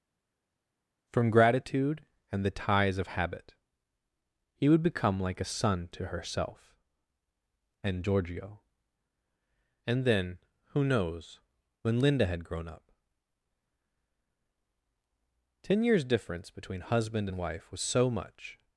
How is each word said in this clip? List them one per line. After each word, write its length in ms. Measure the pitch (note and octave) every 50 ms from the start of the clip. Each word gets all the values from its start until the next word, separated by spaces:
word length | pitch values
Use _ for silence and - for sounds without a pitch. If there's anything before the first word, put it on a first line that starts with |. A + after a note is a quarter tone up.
| _ _ _ _ _ _ _ _ _ _ _ _ _ _ _ _ _ _ _ _ _ _
From 180 | - B2 A#2 A#2
gratitude 760 | G#2+ A#2 A2+ A#2 A#2+ C3 - - - C3+ C3+ C#3+ D#3 D3+ - _ _ _ _ _
and 140 | - G2 G2
the 60 | G2
ties 480 | - - - - G#2 G2+ G2+ G2 F#2 F#2+
of 100 | F#2 -
habit 460 | - F#2 E2+ F2 F#2 - _ - _ _ _ _ _ _ _ _ _ _ _ _ _ _ _ _ _ _ _ _ _
he 140 | _ C#3 C#3+
would 140 | D#3+ E3
become 380 | D#3+ F3 - - - G#2+ G2 F#2+
like 200 | F#2+ F#2 F2 -
a 40 | F#2
son 440 | - - - - G#2+ F#2+ F2 F2 F2
to 160 | - - F2+ F2+
herself 680 | F2+ E2+ - - - G2 E2+ - - _ _ _ _ _ _ _ _ _ _ _ _ _ _ _ _ _ _ _ _ _ _ _ _ _ -
and 200 | G2+ F#2 F2+
Giorgio; 600 | F2 G2+ G2 G2 F2+ E2+ F2 E2+ - G2+ G#2 - _ _ _ _ _ _ _ _ _ _ _ _ _ _ _ _ _ _ _ _ _ _ _ _ _
and 200 | A#2 A#2+ C3 B2+
then, 340 | B2 A2 G2 F2+ F2+ F2 - _ _ _ _ _ _
who 140 | - D3
knows, 580 | C#3 C#3 C3+ A2+ F2+ E2 E2 E2 E2 - - _ _ _ _ _ _ _ _ _
when 180 | - A2+ A2+ A#2+
Linda 260 | C3 C#3+ C#3+ C3 G#2+
had 160 | F2+ F2 E2+
grown 240 | E2+ - - E2 E2
up.... 240 | E2+ D#2+ - _ _ _ _ _ _ _ _ _ _ _ _ _ _ _ _ _ _ _ _ _ _ _ _ _ _ _ _ _ _ _ _ _ _ _ _ _ _ _ _ _ _ _ _ _ _ _ _ _ _ _ _ _ _ _ _
Ten 200 | - - F#3+ G#3+
years' 220 | A#3 A#3+ A3+ F3+ C3+
difference 460 | B2+ B2 A2 - - F2 E2+ - -
between 300 | _ - - - F#2+ F2+
husband 480 | F2 - A#2+ A#2 A2 A2 A2 A2 G#2
and 140 | G2 F#2 F#2
wife 320 | F2 E2 D#2+ F2+ - -
was 100 | - -
so 300 | - - - B2+ B2 B2+
much. 480 | A#2+ F#2+ - - _ - - - - _ _ _ _